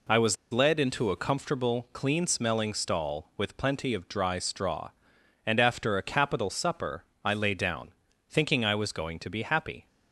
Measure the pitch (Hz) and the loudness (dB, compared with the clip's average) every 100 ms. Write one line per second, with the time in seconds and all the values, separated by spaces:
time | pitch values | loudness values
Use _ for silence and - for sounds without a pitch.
0 | - 113 113 - _ 117 143 160 131 - | 4 4 4 0 _ 2 4 4 0 0
1 | 113 85 - 139 - 131 123 120 - - | -2 0 0 -2 -2 -2 0 -2 -4 -4
2 | 135 160 175 - 117 113 107 104 - 90 | 0 0 0 0 0 2 0 -4 -2 0
3 | 76 76 - - 101 - 135 139 135 104 | 0 -4 -8 -6 -6 0 -2 0 -2 -4
4 | 87 104 92 90 - - 95 76 - _ | -4 -2 0 0 -4 -2 -2 -2 -8 _
5 | _ _ _ _ - 110 120 - 117 98 | _ _ _ _ 0 4 4 4 0 0
6 | - 143 143 139 98 - 175 - 82 69 | 0 0 2 0 -2 -2 -4 -2 -6 -6
7 | _ _ 98 104 104 92 95 76 62 _ | _ _ -2 0 0 0 -2 -2 -10 _
8 | _ _ _ - 151 135 107 104 104 - | _ _ _ 0 2 2 2 2 0 -4
9 | 80 80 98 104 110 156 - - _ _ | -6 -6 -6 -6 -2 -2 -2 -12 _ _
10 | _ | _